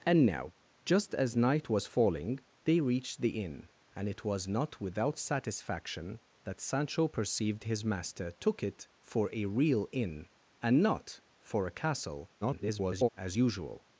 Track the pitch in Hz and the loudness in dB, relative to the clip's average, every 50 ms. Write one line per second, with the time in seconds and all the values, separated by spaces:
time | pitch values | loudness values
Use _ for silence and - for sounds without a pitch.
0 | - 165 175 165 135 104 80 65 64 - _ _ _ _ _ _ _ - 175 - | 4 6 6 8 8 6 4 0 -6 -8 _ _ _ _ _ _ _ 2 2 2
1 | - - - - 135 120 113 117 120 127 143 156 - - 113 101 - - - 127 | 2 0 -2 0 0 2 4 4 4 4 4 2 2 2 0 0 0 0 2 4
2 | 117 101 85 73 76 98 127 135 _ _ _ _ _ 160 165 175 147 123 123 131 | 4 4 4 0 -2 -4 -4 -6 _ _ _ _ _ 2 2 4 4 2 0 0
3 | 127 - - - 120 113 107 110 98 85 71 67 - - _ _ _ _ _ - | -2 -6 -6 -2 -2 -2 0 -2 -4 -6 -8 -10 -14 -18 _ _ _ _ _ -6
4 | 98 104 98 - - 107 101 98 92 95 98 113 147 - - - 104 92 90 104 | -4 -4 -4 -4 -2 -2 -2 -2 -2 -2 0 -2 -2 -2 -4 -6 -6 -4 -2 0
5 | 110 139 147 - - - 147 135 - 117 101 - - - 98 85 - - - 90 | 0 0 -2 -4 -4 -4 -4 -2 -2 -4 -8 -6 -6 -6 -6 -6 -6 -8 -8 -8
6 | 80 92 110 117 _ _ _ _ _ 95 95 - - - - 135 147 143 - - | -8 -8 -10 -12 _ _ _ _ _ -10 -8 -8 -6 -4 -2 -2 -2 -2 0 -2
7 | 160 156 - 123 104 - - - 110 107 104 107 - 110 113 104 110 107 101 90 | -2 0 0 -2 -2 -2 -2 0 0 -2 -2 -2 -4 -4 -4 -2 0 -2 -2 -2
8 | 85 - - - 92 85 - _ - 214 214 - - 104 - - - _ _ _ | -4 -8 -8 -6 -8 -8 -8 _ -2 -2 0 0 -4 -6 -6 -8 -20 _ _ _
9 | _ - - 117 104 - - 113 104 98 98 120 147 160 131 110 117 - - 135 | _ -4 0 0 0 0 -2 -4 -4 -2 2 2 4 4 4 2 0 -2 -2 -4
10 | 113 90 78 76 78 - _ _ _ _ _ _ - 117 123 147 196 - 156 - | -2 -2 -4 -8 -12 -14 _ _ _ _ _ _ 2 4 4 6 6 4 2 -2
11 | - - - - _ _ _ _ _ - - 107 95 90 - - - 160 143 - | -6 -14 -18 -18 _ _ _ _ _ -4 -2 -2 -2 -2 -4 -4 -2 -2 -2 -2
12 | - - 73 71 - - _ _ 104 120 139 85 95 104 107 104 95 92 92 95 | -6 -8 -8 -8 -10 -14 _ _ -4 -4 -2 -2 -4 -4 -2 0 -2 -2 2 2
13 | 123 117 _ - 95 92 87 110 127 120 98 101 80 62 52 - _ _ _ | 2 0 _ -2 -8 -4 0 2 2 2 2 -2 -8 -10 -10 -14 _ _ _